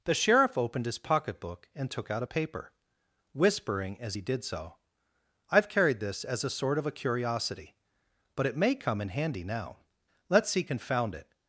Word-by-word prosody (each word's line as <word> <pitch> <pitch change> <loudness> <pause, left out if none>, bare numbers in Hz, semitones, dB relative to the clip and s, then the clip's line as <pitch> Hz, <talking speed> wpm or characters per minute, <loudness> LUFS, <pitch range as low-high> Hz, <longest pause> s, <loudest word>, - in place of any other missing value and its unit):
The 165 - +3
sheriff 250 - +6
opened 120 0 -1
his 120 - -3
pocketbook 145 - -2
and 135 -3 -5
took 120 - -7
out 110 +3 -2
a 125 - -7
paper, 160 0 -4 0.6
whispering 105 - +1
as 115 -5 -6
he 105 - -4
did 125 +7 -3
so: - - -7 0.7
"I've 205 +3 +6
carried 165 - +4
this 100 -2 -5
as 125 0 -3
a 135 - -1
sort 135 +3 0
of 155 - -1
a 150 - -2
curiosity, 120 -3 -3 0.6
but 135 - -1
it 135 +2 -1
may 255 - +4
come 110 - -2
in 105 - -4
handy 145 - -3
now. 110 +4 -7 0.5
Let's 210 +3 +5
see 185 -4 +1
confound 120 - -2
it - - -16
130 Hz, 185 wpm, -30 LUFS, 110-160 Hz, 0.7 s, sheriff